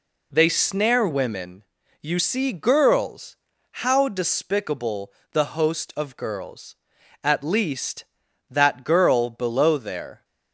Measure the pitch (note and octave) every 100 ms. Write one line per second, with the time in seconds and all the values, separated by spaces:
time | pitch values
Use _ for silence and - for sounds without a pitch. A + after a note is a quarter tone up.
0 | _ _ _ C#3 E3 - - G3 A3 B3
1 | G3+ C#3 B2 G2+ F2+ F#2 _ _ _ _
2 | D3 F3 - B3+ C4+ F3+ G#3+ C#4+ C4+ D3+
3 | F#2+ B1 - _ _ _ _ - B3 C4+
4 | C#4 F#3+ F3 - - G3+ G3+ C3+ A#2+ G#2
5 | G2+ _ _ D3+ C#3+ D3+ D#3+ E3 - -
6 | D3 - A#2 G2+ F2+ - - - _ _
7 | _ _ C#3+ D3 D3 A3 F#3 C3 - -
8 | - _ _ _ _ C3 C#3+ C3+ C3 E3+
9 | F3 B2 A#2+ A2+ B2 A#2 D#3+ D3+ G#2+ F2+
10 | C#2+ - _ _ _